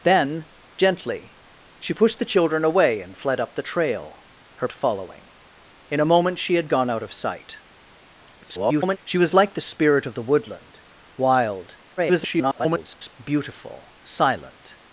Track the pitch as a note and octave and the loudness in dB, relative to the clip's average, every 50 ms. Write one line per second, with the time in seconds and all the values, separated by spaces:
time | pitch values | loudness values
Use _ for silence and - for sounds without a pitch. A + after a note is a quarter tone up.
0 | - E3+ F#3+ F3+ C#3+ C3+ D3+ E3 D#3 - - - - - - - F#3+ F#3+ F3+ F3+ | 4 4 4 4 2 0 -4 -8 -10 -14 -20 -20 -20 -20 -2 0 2 2 2 -2
1 | - - G#2+ E2 - - - - - - - - - - - - - - D#3+ - | -6 -8 -8 -8 -12 -18 -20 -20 -20 -20 -20 -20 -20 -20 -20 -12 -8 -8 0 2
2 | G#3+ A3 - - D#3+ - - F#3+ E3+ D3+ D#3 D#3 D#3+ D#3+ D#3+ F#3+ E3+ C3+ A2+ G#2 | 2 2 2 0 -2 0 2 2 2 2 0 0 0 2 4 4 4 4 2 -2
3 | F2+ F#2 G2 - - C#3 C3 A#2+ A#2 - - D3+ - - - F3 E3 C#3 A2+ F#2 | -6 -12 -16 -6 -4 -4 -2 -2 -4 -6 -6 -8 -8 -4 -2 -2 -2 -2 -2 -6
4 | D2 D2+ - - - - - - - - - - C3 B2 - - - B2+ G#2+ F#2+ | -8 -14 -18 -20 -20 -20 -20 -20 -20 -20 -8 -6 -6 -6 -4 -2 -2 -2 -2 -2
5 | F#2+ D#2+ D2+ - - - - - - - - - - - - - - - D3 C#3+ | -8 -12 -16 -20 -20 -20 -20 -20 -20 -20 -20 -20 -20 -20 -20 -20 -10 -6 -2 0
6 | D3+ D#3+ E3+ F3 F3 F3+ F3+ - - - F3+ E3+ E3 D3+ D#3 C3 B2+ B2 A#2 A2 | 2 4 4 4 4 2 -2 -2 -2 0 0 0 0 0 0 0 0 0 -2 -4
7 | G#2+ G#2 - - - A2+ F2+ E2+ - - - - - - - - - - - - | -6 -6 -6 -4 -4 -4 -6 -8 -14 -18 -20 -20 -20 -20 -20 -20 -20 -20 -20 -20
8 | - - - - - - - - - - - F#2 G2 A#2 D3+ D3+ E3 F#3 F#3+ - | -20 -20 -20 -20 -20 -20 -20 -20 -12 -10 -6 -2 0 0 0 2 0 -2 -2 -4
9 | - - - F3+ F3 F3 F#3 G3 G3+ G3+ - D#3+ - - - - D#3+ D3+ C#3+ C#3 | -6 -4 2 2 2 4 6 4 4 4 0 -2 -2 -2 0 2 4 4 4 4
10 | - C3 A2 B2+ A2+ A#2 C#3+ D3 - G#2+ G2 - - - - - - - - - | 0 -4 -10 -8 0 2 2 2 2 -2 -14 -16 -16 -20 -20 -20 -20 -20 -20 -20
11 | - - - - C3 C3 C3 B2+ A#2+ G#2+ G2+ F#2+ F2 - - - - - - - | -20 -20 -6 -2 2 4 4 4 2 0 -2 -6 -10 -16 -20 -20 -20 -12 -4 -4
12 | F3 D3+ F3+ D#3+ - - - E3 B2+ C3 - - D3+ D#3+ E3 E3 D#3+ - - - | 2 2 2 2 0 -2 -2 0 0 0 -2 0 -2 -2 -2 -2 -4 -8 -8 -8
13 | - - - - - - C#3+ D3 C3+ A#2+ - - - - - - - - - - | -10 -12 -10 -16 -6 -4 -2 -2 -2 -4 -12 -14 -16 -16 -16 -16 -20 -20 -20 -14
14 | - - - - D#3+ C3+ G#2+ E2+ C2+ C2 - - - - - - - - | -6 -4 0 2 2 2 0 -2 -8 -16 -20 -20 -20 -20 -20 -20 -20 -20